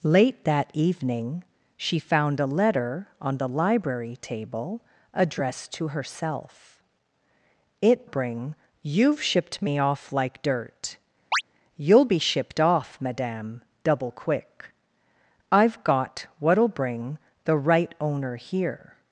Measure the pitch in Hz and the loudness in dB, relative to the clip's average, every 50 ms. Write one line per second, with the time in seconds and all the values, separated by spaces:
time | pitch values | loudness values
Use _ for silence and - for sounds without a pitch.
0 | - 156 160 190 226 262 - _ _ 160 151 147 139 - - 156 156 180 175 - | 4 6 6 6 6 6 2 _ _ 0 0 0 0 -2 0 0 2 2 0 0
1 | 131 127 120 117 113 120 151 180 - _ _ _ _ _ _ - - - 180 156 | -2 -2 -2 -2 -4 -6 -6 -8 -10 _ _ _ _ _ _ -10 -6 -4 -4 -4
2 | - - 170 151 147 147 143 135 143 135 139 170 208 220 185 135 120 120 131 175 | 0 0 2 2 2 2 0 0 -2 0 0 2 2 2 2 0 -2 -2 -6 -8
3 | 202 _ _ _ - 135 139 131 139 127 127 151 165 196 226 240 175 147 127 123 | -10 _ _ _ -4 -4 -2 -2 -4 -4 -2 0 0 2 0 0 0 -2 -4 -4
4 | 117 117 123 - - - 123 110 110 123 120 110 120 165 214 233 _ _ _ _ | -6 -10 -12 -14 -10 -8 -8 -8 -8 -8 -6 -6 -6 -6 -8 -12 _ _ _ _
5 | _ _ - - 190 156 - - 139 131 - - - - - - 165 156 139 156 | _ _ 0 0 0 0 0 -4 -4 -4 -4 -8 -14 -16 -8 -6 -6 -4 -4 -6
6 | 127 - - - 165 160 147 120 - - - - - - _ _ _ _ _ _ | -8 -8 -8 -6 -4 -4 -4 -6 -8 -14 -20 -20 -20 -20 _ _ _ _ _ _
7 | _ _ _ _ _ _ _ _ _ _ _ _ _ _ _ _ - 220 247 240 | _ _ _ _ _ _ _ _ _ _ _ _ _ _ _ _ 4 4 4 4
8 | - - - 139 127 123 117 117 120 143 156 _ _ _ _ _ - 147 143 190 | 0 -6 -4 -4 -4 -4 -6 -6 -8 -10 -10 _ _ _ _ _ -8 -2 2 4
9 | 247 285 302 285 - - - 185 165 - - - 202 147 143 143 139 139 143 - | 4 4 2 0 -2 0 0 0 -2 -2 -8 -6 -4 -2 0 0 0 0 0 -2
10 | - - 135 139 131 127 _ - - 147 131 120 113 - _ _ - - - _ | -6 -4 -2 -2 -2 -2 _ -4 -2 -2 -2 -2 -4 -10 _ _ -14 -14 -14 _
11 | _ _ _ _ _ _ - - - _ _ _ _ _ _ - 143 151 202 254 | _ _ _ _ _ _ -6 -6 -6 _ _ _ _ _ _ -6 2 6 6 6
12 | 285 233 196 160 - - - 143 127 _ - - 156 170 175 156 117 - - - | 6 6 2 0 0 -2 -2 -2 -4 _ 0 2 2 4 4 2 -2 -6 -14 -10
13 | 135 127 110 - 127 120 113 110 107 110 117 123 _ _ _ _ _ 165 151 123 | -8 -8 -6 -6 -6 -6 -6 -10 -10 -12 -12 -14 _ _ _ _ _ 0 0 0
14 | 131 123 - - - - 151 127 - _ _ _ - - _ _ _ _ _ _ | -2 -8 -8 -8 -4 -2 -2 -2 -4 _ _ _ -20 -20 _ _ _ _ _ _
15 | _ _ _ _ _ _ _ _ _ _ 185 202 214 233 226 - - - 139 131 | _ _ _ _ _ _ _ _ _ _ 4 4 4 4 0 -2 0 0 2 2
16 | 131 - _ - - - _ _ 147 160 180 208 233 226 - - 135 123 120 117 | 0 -4 _ -16 -16 -16 _ _ 2 4 4 4 4 2 0 -2 -4 -4 -4 -6
17 | 117 123 156 - _ _ _ _ _ - 160 147 135 160 165 165 175 - - _ | -8 -8 -10 -12 _ _ _ _ _ 0 0 2 4 4 2 2 2 -2 -6 _
18 | 151 151 147 143 135 127 123 117 - - 185 185 185 147 113 - - - - _ | -4 -2 -2 -2 -4 -6 -8 -10 -10 -6 -4 -2 -2 -2 -4 -8 -16 -20 -20 _
19 | _ _ | _ _